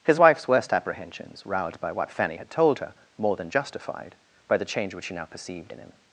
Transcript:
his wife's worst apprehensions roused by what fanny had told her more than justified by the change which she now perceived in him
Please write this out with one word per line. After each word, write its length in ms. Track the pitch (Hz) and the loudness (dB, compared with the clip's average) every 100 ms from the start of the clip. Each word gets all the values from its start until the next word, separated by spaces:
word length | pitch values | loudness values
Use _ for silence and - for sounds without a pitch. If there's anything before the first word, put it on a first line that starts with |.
his 160 | - 156 | 4 8
wife's 300 | 165 151 - | 8 6 2
worst 260 | 127 - | 2 4
apprehensions 680 | 92 92 85 85 - - - | 0 0 -8 -10 -14 -16 -16
roused 340 | 101 95 85 80 | -6 -4 -4 -6
by 120 | 85 | -6
what 200 | 87 - | -4 -6
fanny 260 | - 92 | -2 -2
had 140 | 80 - | -4 -8
told 300 | - 165 131 | 2 4 2
her 160 | 80 - _ - | -6 -14 _ -2
more 160 | 107 | -2
than 160 | 92 82 | 0 -2
justified 640 | 139 139 - - - - - _ _ - | -4 -4 -10 -10 -12 -14 -20 _ _ 0
by 100 | 104 | 0
the 80 | |
change 300 | 101 - 98 | 0 -4 -4
which 100 | 92 | -8
she 100 | - | -8
now 100 | 87 | -8
perceived 480 | 80 - - 90 80 | -10 -12 -12 -12 -12
in 80 | - | -18
him 160 | - _ _ | -18 _ _